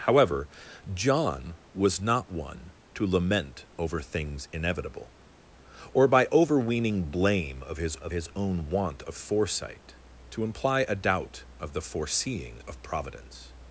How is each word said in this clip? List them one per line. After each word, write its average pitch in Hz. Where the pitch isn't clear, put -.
However, 101
John 92
was 95
not 117
one 76
to 113
lament 90
over 82
things 73
inevitable; -
or 131
by 127
overweening 117
blame 87
of 76
his 80
of 80
his 85
own 92
want 87
of -
foresight, -
to 110
imply 135
a 104
doubt 95
of 76
the 82
foreseeing 76
of -
Providence. 60